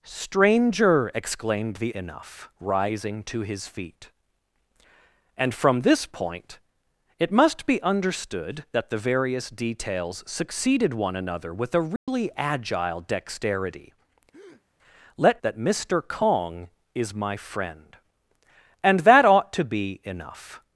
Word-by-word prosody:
"Stranger," 200 - +3
exclaimed 110 -2 -4
the 115 +3 -4
enough 90 -8 -13
rising 100 +3 -3
to 115 +2 -7
his 105 -2 -7
feet 90 -5 -14 1.3
(and 130 -2 0
from 130 -3 +3
this 310 - +4
point 85 0 -10 0.6
it 170 +3 0
must 300 +8 +4
be 265 -7 +1
understood 185 -5 -3
that 115 - -2
the 110 - -3
various 130 +1 -1
details 105 -6 -6
succeeded 225 - 0
one 100 -4 -3
another 85 -3 -7
with 120 - -6
a 170 - +5
really 230 +5 -4
agile 105 - -3
dexterity), 95 +2 -5 1.3
"let - - +4
that - - -3
Mister - - -1
Kong 85 - -1 0.2
is 115 -4 -5
my 100 -1 -4
friend, 85 -8 -10 0.9
and 195 -1 +6
that 240 - +10
ought 195 -1 +6
to 180 - 0
be 100 - -5
enough." 90 -6 -13
115 Hz, 120 wpm, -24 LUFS, -, 1.3 s, that